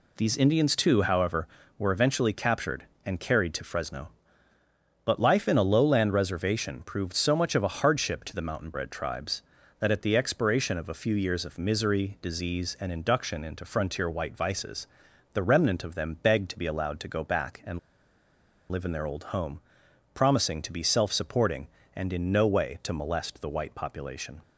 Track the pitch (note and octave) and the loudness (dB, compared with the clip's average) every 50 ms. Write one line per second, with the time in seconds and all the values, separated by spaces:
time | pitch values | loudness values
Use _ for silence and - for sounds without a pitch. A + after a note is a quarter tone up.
0 | _ _ _ - A#2 A2 A2+ - C3+ C#3 D#3+ D#3+ D3+ C#3+ - - - - C3+ G2+ | _ _ _ -2 0 0 2 4 4 4 6 4 2 2 2 2 4 4 4 4
1 | F#2+ G2 F#2 F#2 F2+ F2 E2+ D#2+ D#2+ _ - - - _ _ _ G#2+ G2 F#2 F#2 | 4 4 4 2 2 2 0 -2 -4 _ -14 -20 -20 _ _ _ 0 0 2 4
2 | A#2+ C3+ - - B2+ A2 G2 - - A#2+ A2+ - - - C2 C#2 - _ _ _ | 2 2 2 2 0 0 0 0 0 0 0 0 -2 -6 -6 -6 -10 _ _ _
3 | _ G2+ F#2+ F2 - - B2+ A2+ F#2 E2+ D#2 - E2+ - - F2 D#2 - - C#2 | _ -6 -6 -6 0 2 2 2 2 0 -4 -8 -10 -4 -4 -4 -4 -4 -8 -10
4 | D2 - - _ _ _ _ _ _ _ _ _ _ _ _ _ _ _ _ _ | -10 -12 -16 _ _ _ _ _ _ _ _ _ _ _ _ _ _ _ _ _
5 | _ A2+ A2 - A2+ B2+ F3+ G#3 - A3 F3+ B2 F#2+ F#2+ G2+ A2+ C#3 D3+ C#3+ A#2 | _ 0 2 4 4 4 4 4 2 2 4 4 4 6 6 6 6 6 4 4
6 | A2 G#2 F#2+ G2+ F#2+ F#2+ F#2+ D#2+ F2+ F#2+ G#2+ A2+ - - C2+ A#1+ - - - G2+ | 4 4 4 2 2 0 -2 -2 0 0 0 0 -2 -6 -8 -10 -12 -8 -4 -4
7 | G2 F2+ - - - D3 D3 E3 E3+ - - B2+ G2 F#2+ - - - D3 D#3 - | -4 -2 -2 0 2 2 4 2 2 2 2 0 0 0 0 2 4 4 4 4
8 | - - E2+ - - - - F#2 E2 D#2+ D#2 - - D#2+ D#2 C#2+ C2+ C2 - - | 0 -4 -4 -6 -8 -8 -8 -6 -6 -6 -6 -8 -10 -8 -6 -6 -8 -6 -8 -6
9 | - C2+ B1 C2 C#2+ - - - _ _ _ _ _ _ _ _ A2 G#2 G#2+ G2 | -6 -6 -6 -6 -6 -6 -8 -8 _ _ _ _ _ _ _ _ 0 0 0 0
10 | - G#2+ G#2+ A#2 B2 - - - A#2 G#2+ A2 C3 - - G2+ E2+ D#2+ - D#2+ - | 2 2 2 2 2 0 -4 0 2 2 2 2 0 0 -4 -4 -4 -6 -10 -6
11 | - A2+ G#2+ G#2 F#2+ F2+ F2+ E2+ - - - - E2+ G2+ A2 G2+ A2 G#2 G2+ G2 | -2 -2 0 0 2 0 0 -2 -4 -6 -8 -4 -2 0 0 2 2 2 2 2
12 | G2 G2 G#2 _ - F2+ E2 E2+ F2+ F2 F2 F2+ F2+ - - - G2 F#2 F2 E2 | 0 -2 -6 _ -8 -6 -4 -4 -4 -2 -2 -2 -4 -6 -6 -6 -6 -6 -6 -2
13 | E2 A#2 A#2+ C3 - - - D#2 D#2 D#2 D#2+ - - - - A2+ G2 F2+ - - | 2 2 0 2 0 -6 -8 -6 -8 -8 -10 -12 -12 -4 -2 -2 0 0 -2 -2
14 | F#2 E2+ D#2+ E2 D#2+ C#2+ - - E2+ F#2 G2 - - - - - - _ _ _ | -2 -2 -2 -4 -6 -6 -4 -4 -2 -2 -2 -4 -6 -8 -10 -12 -14 _ _ _
15 | _ _ _ _ _ _ _ G#2+ F2+ F#2+ C3 D#3+ E3+ A#2 F#2 F2 - E2+ E2 E2 | _ _ _ _ _ _ _ -2 2 4 4 6 6 2 2 0 -4 -8 -6 -6
16 | D#2 D#2+ D#2 - - A2 A2 A2 G2 F2 - - F2 D#2+ D2+ D#2 D2+ D2 D2+ D#2 | -4 -6 -6 0 4 4 4 4 2 -4 -6 -4 -4 -2 -2 -2 -4 -4 -6 -8
17 | - - - A#2 - - F2+ E2 C2+ B1+ _ - - - F2+ E2+ _ _ _ _ | -10 -6 -6 -6 -2 0 -2 -2 -2 -4 _ -14 -10 -8 -8 -8 _ _ _ _
18 | _ _ _ _ _ _ _ _ _ _ _ _ _ - F2+ F#2 F#2 F2+ E2 D#2 | _ _ _ _ _ _ _ _ _ _ _ _ _ -4 -4 -4 -2 -4 -4 -2
19 | D#2 D2+ C#2+ D2+ - - - G2 E2+ D2 C#2+ D#2 _ _ _ _ _ _ _ _ | -4 -4 -6 -8 -8 -4 -4 -2 -2 -4 -6 -12 _ _ _ _ _ _ _ _
20 | _ _ _ - C3 C#3 C#3 A#2 - - E2 D#2+ E2 - E2 E2+ D#2+ - - A#2+ | _ _ _ 2 4 4 4 4 2 0 -2 -4 -6 -8 -8 -4 -2 2 4 4
21 | G#2+ G2 - - E2 - - B2+ A2+ G2+ D#2 C2+ C#2 - _ _ _ _ _ G2 | 2 2 0 -4 -4 0 2 2 2 2 2 -2 -8 -12 _ _ _ _ _ -6
22 | F#2+ F#2 F2+ F2 F2 F2+ G2 G#2 A2 A2 F#2+ F#2+ D2+ B1 D2 - - - F2 D#2 | -4 -2 -2 -2 0 2 4 4 4 4 4 2 0 0 -6 -10 -6 -4 -4 -4
23 | D2 D#2 E2+ D#2+ - - _ - - D2+ D2 D#2 D#2 - _ - - C#2+ - - | -2 -2 -2 -2 -2 -6 _ -10 -10 -4 -4 -4 -4 -4 _ -8 -8 -8 -8 -8
24 | C#2 C#2 C2 - - - C2 D#2 _ _ _ | -10 -10 -8 -10 -12 -12 -14 -18 _ _ _